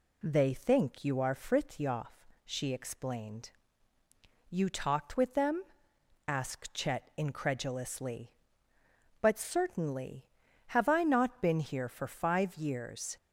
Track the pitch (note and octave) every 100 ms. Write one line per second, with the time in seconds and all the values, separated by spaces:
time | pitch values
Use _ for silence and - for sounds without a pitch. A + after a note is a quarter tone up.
0 | _ _ D#3+ D3 C3+ B2+ - C4 C#3+ -
1 | C#3+ C3 C3 C3+ - C4+ D4 - C#3+ A#2+
2 | - - - - - - C#3+ B2+ - -
3 | C3 B2 G#2+ A2 - _ _ _ _ _
4 | _ _ _ _ _ F3+ F#3+ - C#3+ D3
5 | - - B3+ - C#4+ E4+ G4 _ _ _
6 | _ _ - C#3 B2+ - - - D#3+ B2+
7 | - - D3+ - D3 C3 C#3 B2+ B2+ -
8 | C3 A2+ A#2+ _ _ _ _ _ _ _
9 | _ _ A3 G#3+ - E4+ F4+ - D#3 C3
10 | C3 C3 - _ _ _ - B3 A3+ D#4+
11 | E4 B3 B3 - F3 D#3+ C#3+ C3+ B2 -
12 | B2+ - E3 F3+ G3 E3 D#3 B2 A#2+ -
13 | - - _